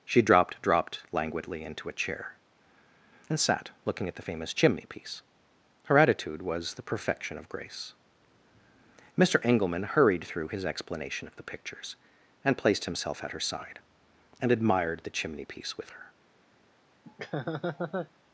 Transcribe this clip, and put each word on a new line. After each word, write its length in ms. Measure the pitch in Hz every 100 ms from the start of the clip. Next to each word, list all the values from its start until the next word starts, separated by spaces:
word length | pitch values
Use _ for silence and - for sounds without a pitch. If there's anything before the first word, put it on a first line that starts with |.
She 160 | - 123
dropped 400 | 107 90 87 -
dropped 420 | 98 85 - - -
languidly 520 | 85 78 80 78 82
into 240 | 80 78 80
a 60 |
chair, 440 | - - - - - _ _ _ _ _ _ _ - -
and 100 | 156
sat 300 | - 101 - _
looking 220 | - - 92
at 80 |
the 80 | -
famous 320 | - 82 80
chimney 320 | - 156 82 -
piece. 340 | - - - _ _ _ _ _ _
Her 140 | - 143
attitude 440 | 151 107 85 78
was 340 | 90 85 85 -
the 60 |
perfection 560 | - 113 - - - 78
of 120 | -
grace. 440 | - 117 - - - _ _ _ _ _ _ _ _ _ - - -
Mister 240 | 180 -
Engelman 400 | 117 120 92 87
hurried 400 | 104 156 120 90
through 260 | 90 85 78
his 160 | 101 92
explanation 640 | - - 82 69 - -
of 80 | -
the 80 |
pictures, 540 | - - - - - - _ _ _ _
and 140 | 135 127
placed 280 | 110 98 -
himself 380 | 82 80 71
at 80 | -
her 80 | 80
side, 400 | - 85 - - _ _ _ _ _ -
and 120 | 123
admired 520 | 120 110 92 85 80
the 60 | -
chimney 360 | - 85 73 69
piece 320 | - - -
with 120 | -
her. 240 | - - _ _ _ _ _ _ _ _ _ - - - 151 135 156 175 147 170 190 165 _ _